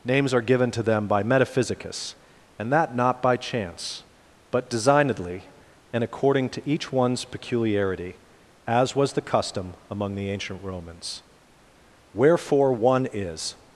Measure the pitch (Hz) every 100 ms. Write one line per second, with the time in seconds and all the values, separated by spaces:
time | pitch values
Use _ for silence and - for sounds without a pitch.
0 | 120 135 139 123 113 127 123 117 110 107
1 | 101 104 104 131 123 - 113 98 87 -
2 | - - - - _ - 107 151 151 123
3 | 123 123 127 123 - 123 90 85 - -
4 | - _ _ _ _ 123 127 117 117 143
5 | 139 101 87 92 - - - _ _ 117
6 | 117 - 139 135 127 - - 156 - 131
7 | 123 123 - - - 120 113 101 98 92
8 | 90 - - - _ _ - 117 127 135
9 | 139 - - 113 - - 92 90 - 101
10 | 101 98 98 101 - 92 95 92 85 82
11 | - - _ _ _ _ _ _ _ _
12 | _ 98 143 170 - 143 139 120 120 131
13 | 131 104 92 80 - - -